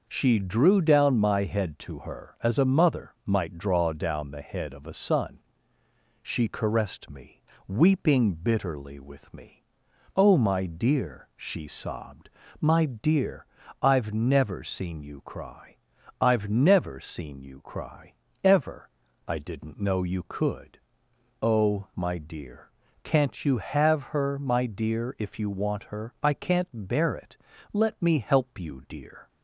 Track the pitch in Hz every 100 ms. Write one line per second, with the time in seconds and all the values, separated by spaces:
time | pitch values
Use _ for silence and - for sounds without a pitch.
0 | _ - 131 113 95 107 156 208 156 147
1 | 143 123 104 101 95 95 90 76 - 73
2 | - 65 - _ 120 117 131 139 175 80
3 | - _ - 98 87 85 98 90 85 78
4 | 82 76 73 71 - 92 76 69 76 -
5 | - 151 101 - _ _ _ _ _ _
6 | _ _ - - 113 - 107 113 104 -
7 | - 71 - _ _ - - 98 180 190
8 | 156 135 113 80 104 113 92 73 69 71
9 | 69 71 - - - _ _ _ _ _
10 | _ - 202 170 107 95 95 82 113 143
11 | 82 64 - _ - - 73 - - 62
12 | 57 - - _ - - 151 165 156 117
13 | 151 156 92 67 - _ - - 135 135
14 | 107 110 120 139 110 76 - - 90 80
15 | 73 71 - - 67 62 - _ _ _
16 | - _ 123 120 101 110 151 196 92 67
17 | - - 78 67 67 65 - - 64 -
18 | - _ _ _ 190 190 - 62 - _
19 | _ _ - 82 73 78 76 90 101 95
20 | 90 92 - - 151 65 - _ _ _
21 | _ _ _ _ 117 110 107 101 98 -
22 | 87 90 76 78 67 - - _ _ _
23 | - 151 143 - 143 123 - 147 156 156
24 | 131 147 139 139 139 123 127 104 110 113
25 | 120 - 104 - 104 98 104 104 - 104
26 | 113 _ 147 147 - 180 175 117 95 127
27 | 160 82 - - _ - - 202 220 -
28 | 170 156 - 139 131 - 82 69 - 76
29 | 62 - - _